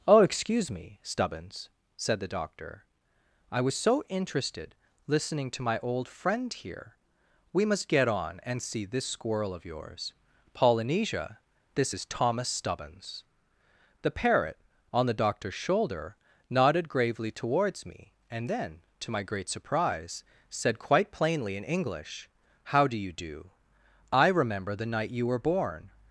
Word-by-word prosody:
"Oh 210 +4 +12
excuse 215 - +3
me, 100 +2 -12
Stubbins!" 85 +4 -4 0.3
said - - 0
the - - -6
Doctor. - - -8 0.7
"I 125 - +1
was 135 +1 +1
so 240 - +3
interested 185 - -3 0.3
listening 150 -3 0
to 130 - -6
my 115 -1 +1
old 125 0 -2
friend 225 - -2
here. - - -11 0.6
We 190 +4 +4
must 205 -3 +1
get 135 -6 +5
on 110 -3 -1
and 125 0 -5
see 110 -3 -4
this 130 +7 -3
squirrel 105 -6 -2
of 85 - -12
yours, - - -9 0.4
Polynesia, 125 - +2 0.4
this 135 -5 +2
is 95 - -5
Thomas 120 0 0
Stubbins." 90 +6 -5 0.8
The - - +2
parrot, - - +2 0.3
on 125 +1 +4
the 115 -1 -1
Doctor's 105 -1 0
shoulder, - - -1 0.3
nodded 140 +7 +5
gravely 115 -5 0
towards 185 - 0
me 90 +3 -18 0.2
and 115 +1 -5
then, 80 0 -4 0.2
to - - -6
my 105 -3 -2
great 95 -1 -5
surprise, - - -1 0.3
said - - 0
quite 200 +1 +4
plainly 155 - 0
in 100 - -8
English, 175 +5 -4 0.3
"How 145 0 +6
do 120 -4 -4
you 100 -3 -5
do? 80 -2 -11 0.6
I - - +9
remember 105 - +1
the 115 - -5
night 110 -1 -2
you 120 -1 -1
were 125 -1 0
born. 160 - -1
120 Hz, 145 wpm, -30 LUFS, 105-155 Hz, 0.8 s, Oh